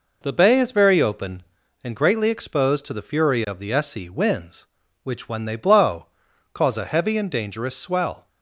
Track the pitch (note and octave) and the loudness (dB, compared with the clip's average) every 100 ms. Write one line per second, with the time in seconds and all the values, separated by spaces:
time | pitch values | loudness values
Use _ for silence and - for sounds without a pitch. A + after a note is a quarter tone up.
0 | _ _ C#3+ C3 G3 C4 B3+ G#3 G3+ F#3 | _ _ -6 4 6 6 2 4 6 6
1 | A#2 G#2 F#2+ F#2 - _ _ _ B2 A2 | 2 0 -8 -8 -14 _ _ _ -10 0
2 | D#3 A3 G#3+ A3 - D3 C3+ C#3+ - G#3+ | 0 2 0 -2 -4 0 0 0 -4 -8
3 | - D3+ D#3 B2 G#2 F#2 G2+ B2+ D3+ G#2+ | -4 0 0 0 -2 -6 -2 -2 -2 -8
4 | F2+ G2+ G#3+ A#2 E2+ - - _ _ _ | -10 -4 -2 -2 -8 -20 -20 _ _ _
5 | C3 A#2+ - A2 A2 A2+ A#2 G#3 C3+ E2+ | -10 -8 -6 -6 -4 -4 4 4 4 -2
6 | - _ _ _ _ - D3 A2+ G2 D#3+ | -14 _ _ _ _ -2 -2 -2 -4 -2
7 | F3+ A3 G3+ B2 G#2 G#2+ B2 - - F3+ | -2 -4 -4 -4 -6 -6 -6 -8 -4 -4
8 | D#3+ E2 _ _ | -4 -8 _ _